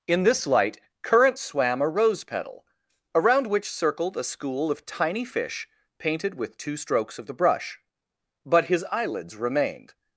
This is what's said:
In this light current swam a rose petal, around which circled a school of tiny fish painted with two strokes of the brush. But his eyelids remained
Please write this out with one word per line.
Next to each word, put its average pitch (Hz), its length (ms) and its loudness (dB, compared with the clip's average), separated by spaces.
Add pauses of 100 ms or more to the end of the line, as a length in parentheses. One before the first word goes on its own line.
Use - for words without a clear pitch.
In 175 160 2
this 226 240 2
light 110 320 2 (240)
current 247 340 4
swam 127 460 0
a 147 60 2
rose 196 360 0
petal, - 420 -8 (480)
around 240 340 4
which 202 220 -2
circled 170 460 -2
a 127 80 -6
school 139 480 -4
of - 140 -6
tiny 190 400 -4
fish - 420 -6 (300)
painted 160 380 -4
with 120 200 -6
two 147 220 -8
strokes 120 420 -2
of 110 80 -12
the 131 80 -12
brush. - 460 0 (680)
But 156 200 4
his 170 260 0
eyelids 107 440 -6
remained 113 580 -2 (240)